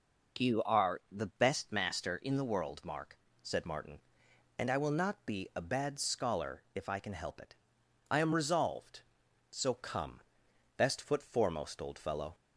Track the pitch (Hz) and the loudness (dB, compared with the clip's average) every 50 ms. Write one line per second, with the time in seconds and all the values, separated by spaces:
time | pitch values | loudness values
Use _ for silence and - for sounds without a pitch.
0 | _ _ _ _ _ _ _ - 127 123 117 104 - - 110 107 95 90 87 - | _ _ _ _ _ _ _ 0 2 2 4 2 2 6 6 6 6 4 0 -4
1 | _ _ 92 101 110 92 _ _ 120 131 156 - - - 110 101 92 87 - - | _ _ -4 -4 -4 -4 _ _ 4 4 4 0 -4 -2 0 0 0 0 -2 -2
2 | - 95 90 - - 131 135 139 139 120 107 92 80 71 71 - - 87 76 71 | -2 -2 -4 -2 -2 -2 0 0 0 2 0 0 0 -2 -6 -8 -8 -6 -6 -6
3 | 71 _ - _ _ _ _ _ _ - - 90 - 87 78 76 - - 73 - | -8 _ -18 _ _ _ _ _ _ -2 -2 -2 -2 -2 -6 -6 -6 -8 -14 -16
4 | _ _ _ _ _ - - _ _ _ _ - 120 123 127 139 147 147 147 156 | _ _ _ _ _ -20 -20 _ _ _ _ -2 0 2 2 2 2 2 2 2
5 | 180 202 208 _ _ - 107 95 92 - _ - 87 85 127 135 143 143 139 147 | 0 0 -2 _ _ -4 -4 -4 -4 -4 _ -8 -4 -2 -2 0 0 -2 -4 -4
6 | - - - - 139 120 107 87 76 67 67 - _ _ _ 98 - - 98 98 | -4 -4 -2 0 0 0 2 2 0 -2 -6 -10 _ _ _ -8 -4 -4 -4 -4
7 | - 107 98 82 85 73 - - - _ - _ _ _ _ _ _ _ _ _ | -4 -6 -6 -4 -6 -8 -8 -8 -18 _ -20 _ _ _ _ _ _ _ _ _
8 | _ _ 117 147 160 160 160 165 151 143 175 165 135 92 67 62 - - - - | _ _ 2 2 4 4 2 2 2 2 2 2 2 2 0 -6 -12 -14 -20 -20
9 | - _ _ _ _ _ _ _ _ _ - - - 135 117 - - - - 101 | -20 _ _ _ _ _ _ _ _ _ -6 -2 0 0 0 -2 -6 -4 -4 -4
10 | 78 65 62 - - _ _ _ _ _ _ _ _ _ _ - 113 139 - - | -4 -4 -8 -14 -20 _ _ _ _ _ _ _ _ _ _ 2 2 2 2 -4
11 | - - 147 143 - - - 123 110 90 82 76 69 - - - - 71 71 - | 0 0 0 0 0 -2 2 4 4 4 2 -2 -4 -6 -8 -8 -8 -8 -8 -6
12 | - 78 76 73 73 78 85 _ _ _ _ | -4 -4 -4 -2 -4 -6 -10 _ _ _ _